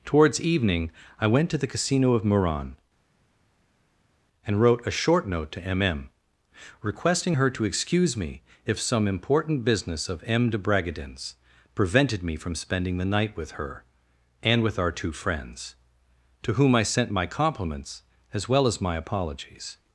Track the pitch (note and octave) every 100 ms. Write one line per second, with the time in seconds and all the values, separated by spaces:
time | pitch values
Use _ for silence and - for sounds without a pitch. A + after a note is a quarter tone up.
0 | - D3 D3+ - E3 E3 A2 E2+ E2 -
1 | - - G#2+ B2+ E3 D3 C3+ - - C3+
2 | B2+ A#2+ G2+ G2+ F2+ D2 C2+ C2 _ _
3 | _ _ _ _ _ _ _ _ _ _
4 | _ _ _ _ - G2+ A#2+ A#2+ - -
5 | - E3+ A#2+ E2+ D2+ G2 F2+ F#2 G2 D2+
6 | C#2 _ _ _ _ - - - G#2+ -
7 | E3 F3 F#3 C#3+ C3 C3 G#2+ - - F3
8 | F3+ B2 D#2+ C2+ _ _ - G#2+ - A#2
9 | G2+ F#2 - D3+ D#3 D3 A2+ G#2 - D#2+
10 | - E2+ - A#2 A#2+ G#2+ F#2+ G2+ F2 D#2+
11 | C2+ C2 - - _ _ _ - F#2+ A#2
12 | C#3 G#2 F2 D#2 F2+ F2 - F#2 F#2 F2+
13 | F#2 G#2 G#2+ E2+ D#2 - D2 B1+ _ _
14 | _ _ _ _ A2+ A#2 A2 G2 F2 E2
15 | F2 D#2 G2 D#2+ B1 A#1+ - _ _ _
16 | _ _ _ _ - A2 C#3 A#2+ G#2 -
17 | G#2+ G2 F2 - D#3 - F2 D2 C#2 -
18 | _ _ _ G#2 - C3+ C3 - F#2 E2
19 | - G2+ E2+ C#2+ - - - - _